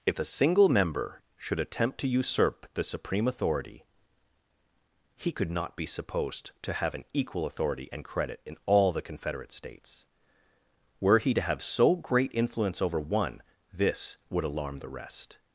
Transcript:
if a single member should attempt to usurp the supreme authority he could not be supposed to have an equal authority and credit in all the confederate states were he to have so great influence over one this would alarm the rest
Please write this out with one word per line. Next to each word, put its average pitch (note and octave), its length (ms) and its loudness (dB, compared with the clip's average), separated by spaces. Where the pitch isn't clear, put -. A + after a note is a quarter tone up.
if F#2 120 2
a D#2 80 -2
single F3+ 420 6
member E2 540 2
should - 220 -4
attempt A#2 400 -2
to C#3 80 -2
usurp B2 680 0
the E2+ 100 -2
supreme G2+ 440 -2
authority D#2 580 -4
he - 160 -2
could E2+ 200 -2
not E2+ 260 -4
be D#2+ 80 -4
supposed - 640 -6
to - 100 -6
have D#2+ 220 -2
an C#2 180 -10
equal A2 340 -2
authority C#2+ 440 -2
and D2+ 140 -8
credit - 400 -4
in - 200 -10
all G2 280 4
the D#2 100 -2
confederate D2 480 -8
states - 560 -14
were G2+ 180 8
he A#2+ 160 2
to F#2+ 60 2
have D#2 220 -2
so D3+ 340 4
great C3 360 0
influence A2+ 480 0
over E2 200 2
one D2+ 420 -2
this - 440 0
would F2 160 0
alarm C#2+ 340 -4
the C2 120 -10
rest - 480 -12